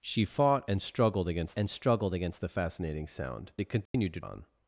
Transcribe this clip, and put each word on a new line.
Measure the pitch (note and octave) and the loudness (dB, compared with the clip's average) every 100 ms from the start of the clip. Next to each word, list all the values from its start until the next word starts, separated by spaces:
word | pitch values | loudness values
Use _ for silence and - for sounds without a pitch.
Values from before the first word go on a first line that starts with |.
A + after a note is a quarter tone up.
She | - - | -2 0
fought | G2+ - C#3+ C#3 - | 0 4 4 4 2
and | F#2+ | -2
struggled | - - A2 G2 F2 | -2 2 4 4 0
against | E2+ D#2+ - | 0 -2 -2
and | G#2 | -2
struggled | - C3 A2+ G2+ | 0 2 2 2
against | F2+ F2 - | 0 -2 -2
the | F2 | -4
fascinating | - E2+ - E2 D#2 D2+ | -2 -2 -2 -4 -4 -6
sound, | - C2 A1+ G2 - | -6 -6 -6 -10 -6
it | G2+ | -2
continued | A2+ - C3 F#2+ | -2 0 0 0
to | E2 | -2
on. | G1+ G1+ - _ | -10 -12 -16 _